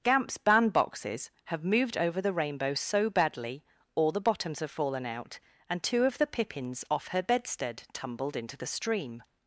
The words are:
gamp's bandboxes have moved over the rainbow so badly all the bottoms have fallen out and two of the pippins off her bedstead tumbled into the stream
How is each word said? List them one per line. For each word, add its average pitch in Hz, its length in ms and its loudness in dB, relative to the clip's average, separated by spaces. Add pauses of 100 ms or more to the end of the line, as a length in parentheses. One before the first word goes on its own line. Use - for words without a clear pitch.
gamp's 254 360 2
bandboxes 190 880 4 (160)
have 156 180 -4
moved 226 320 2
over 170 280 0
the 196 100 2
rainbow 147 400 0
so 208 340 0
badly 147 560 0 (320)
all 156 160 4
the 196 100 -2
bottoms 180 380 0
have 151 120 -4
fallen 135 380 -4
out 117 320 -10 (280)
and 175 140 -4
two 240 220 2
of 262 160 0
the 302 80 4
pippins 131 600 -6
off 147 200 -2
her 180 160 -2
bedstead 143 580 -4 (120)
tumbled 131 420 -6
into 117 200 -6
the 123 120 -8
stream 143 560 -6 (240)